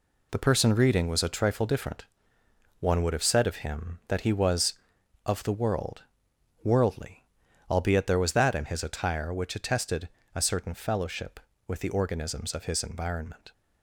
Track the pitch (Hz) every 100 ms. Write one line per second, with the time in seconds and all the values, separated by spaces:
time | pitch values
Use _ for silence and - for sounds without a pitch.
0 | _ _ _ - - 127 117 107 131 98
1 | 85 82 85 - 107 - 110 139 - -
2 | - _ _ _ _ _ _ _ 90 85
3 | 85 80 - 120 113 - 76 76 85 85
4 | - 95 113 101 92 87 - - _ _
5 | _ _ - 101 - 104 117 90 - -
6 | _ _ _ _ _ _ 107 123 113 -
7 | 110 - _ _ _ _ _ 90 92 95
8 | - 90 87 117 131 80 73 82 80 -
9 | 92 80 78 92 92 - - 127 - 127
10 | - _ _ 95 - 92 90 85 - 107
11 | 85 - 90 - _ _ - 90 98 98
12 | 92 85 78 - - 80 - 82 - 82
13 | 85 85 80 - - _ _ _